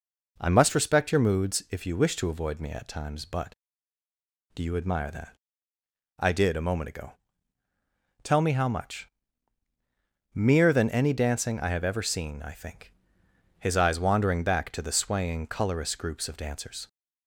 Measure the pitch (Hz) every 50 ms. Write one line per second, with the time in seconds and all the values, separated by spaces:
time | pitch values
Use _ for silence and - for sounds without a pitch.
0 | _ _ _ _ _ _ _ _ - 85 90 113 147 - - 151 - - 151 147
1 | 147 - - 151 120 107 98 95 95 98 - - - _ - 92 - 90 85 110
2 | 147 165 - - 95 85 78 80 82 78 76 78 80 73 76 - - - - 82
3 | 73 73 73 73 - - - 87 73 - - _ _ _ _ _ _ _ _ _
4 | _ _ _ _ _ _ _ _ _ _ _ - 87 82 85 87 82 92 90 80
5 | 71 71 78 76 76 - _ _ _ _ _ _ _ _ _ _ _ _ _ _
6 | _ _ _ - 92 90 87 92 98 92 78 80 82 87 90 85 76 69 - -
7 | - - - _ _ _ _ _ _ _ _ _ _ _ _ _ _ _ _ _
8 | _ _ _ _ _ - 151 151 160 160 139 127 131 127 110 87 - _ - -
9 | - _ _ _ _ _ _ _ _ _ _ _ _ _ _ _ _ _ _ _
10 | _ _ _ _ _ _ _ - 104 120 143 160 170 170 143 131 110 110 - 117
11 | 135 147 139 123 123 120 120 113 - 120 113 - - 90 87 85 87 90 98 113
12 | 104 - - 95 82 76 73 73 76 76 73 - - 85 - - - - _ _
13 | _ _ _ _ _ _ _ _ _ _ _ _ - 98 87 92 87 85 80 82
14 | 90 95 101 104 104 95 90 85 85 98 92 80 78 - - - 76 - - -
15 | - - 104 98 92 85 82 82 80 - - - 110 95 87 82 73 - - -
16 | - 85 76 - - - 76 - 82 73 71 - - - - - - _ _ _
17 | _ _ _ _ _